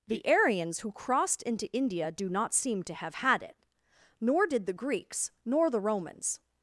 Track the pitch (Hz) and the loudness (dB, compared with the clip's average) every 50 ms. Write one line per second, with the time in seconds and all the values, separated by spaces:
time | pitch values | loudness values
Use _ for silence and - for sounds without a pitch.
0 | _ - 220 190 - 233 302 403 440 302 208 180 165 165 165 - - 214 - - | _ -2 -4 -2 2 4 4 6 6 4 4 2 0 -2 -4 -6 -6 -8 -8 -8
1 | - - 254 277 359 370 - - - 240 233 196 220 - - 247 269 247 185 170 | -2 0 2 2 2 2 0 -2 -2 -4 -2 -2 -4 -4 -2 0 0 0 0 0
2 | 156 165 160 - 196 185 180 196 226 - - - - 262 220 190 175 - 160 - | -2 -4 -4 -4 -4 -2 0 0 0 2 0 0 0 0 -2 -2 -4 -8 -10 -8
3 | 165 165 - - 240 262 240 - - 165 - _ _ _ _ _ _ _ _ _ | -8 -8 -8 -2 2 2 2 2 0 -10 -18 _ _ _ _ _ _ _ _ _
4 | _ _ _ _ 226 233 277 349 415 349 285 233 190 196 185 175 233 285 247 175 | _ _ _ _ 0 2 4 4 4 4 2 -2 -2 -2 -6 -4 -4 -2 -2 -4
5 | - _ - - - - _ _ _ 226 254 311 330 330 240 214 190 214 214 202 | -4 _ -6 -6 -6 -6 _ _ _ 0 2 4 4 4 2 0 0 0 -2 -2
6 | 170 143 - - - - - - _ _ _ _ | -4 -8 -10 -8 -6 -6 -6 -8 _ _ _ _